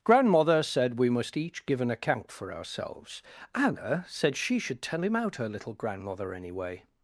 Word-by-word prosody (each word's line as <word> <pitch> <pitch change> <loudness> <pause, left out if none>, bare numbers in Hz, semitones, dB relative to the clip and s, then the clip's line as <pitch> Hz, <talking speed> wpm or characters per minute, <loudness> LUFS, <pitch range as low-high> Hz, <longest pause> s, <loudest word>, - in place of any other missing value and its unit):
Grandmother 170 -10 +7
said 125 -4 +1
we 125 -1 +4
must 120 +4 -1
each 160 +3 -5
give 140 -2 +1
an 125 -1 +1
account 115 - -1
for - - -10
ourselves. - - -9 0.3
Anna 180 - +1
said 140 - +1
she 250 - +1
should 130 - -4
tell 165 +2 -3
him 205 +3 +1
out 225 -5 0
her 115 -3 -3
little 105 +2 -9
Grandmother 100 -2 -6
anyway. 90 0 -8
125 Hz, 180 wpm, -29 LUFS, 105-170 Hz, 0.3 s, Grandmother